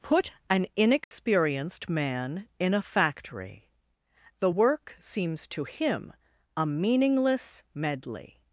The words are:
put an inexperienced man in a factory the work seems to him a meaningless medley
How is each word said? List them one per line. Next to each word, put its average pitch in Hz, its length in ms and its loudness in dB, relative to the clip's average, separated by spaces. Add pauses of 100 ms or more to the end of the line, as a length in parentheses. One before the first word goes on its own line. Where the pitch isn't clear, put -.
put - 300 2 (180)
an 190 160 4 (100)
inexperienced 185 1120 0
man 143 600 -2 (120)
in 185 140 2
a 208 80 2
factory 107 880 -4 (720)
the 185 100 4
work 220 500 2
seems 165 500 -4
to 147 160 -6
him 240 500 -4 (420)
a 160 100 0
meaningless 262 960 0 (120)
medley 135 680 -6 (120)